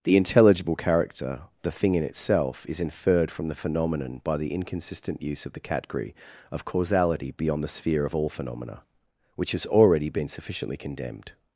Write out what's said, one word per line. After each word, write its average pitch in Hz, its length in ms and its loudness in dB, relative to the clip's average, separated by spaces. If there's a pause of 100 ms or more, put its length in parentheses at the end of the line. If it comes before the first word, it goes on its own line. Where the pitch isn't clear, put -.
The 90 140 6
intelligible 95 580 6
character, 76 680 -2 (180)
the 85 100 -2
thing 95 220 0
in 85 100 2
itself, 73 640 -2
is 78 120 -6
inferred 85 500 2
from 80 200 -6
the 76 120 -8
phenomenon 78 640 -2
by 78 140 -2
the 76 140 -4
inconsistent 87 720 -6
use 73 240 -6
of 69 80 -10
the - 60 -12
category - 560 -6 (340)
of - 160 -8
causality 87 640 0
beyond 76 320 -2
the 73 120 0
sphere 78 280 0
of 71 120 -4
all 78 140 0
phenomena, 60 520 -10 (540)
which - 160 -4
has - 160 -4
already 85 420 6
been 76 180 -4
sufficiently - 500 -8
condemned. 64 560 -10 (220)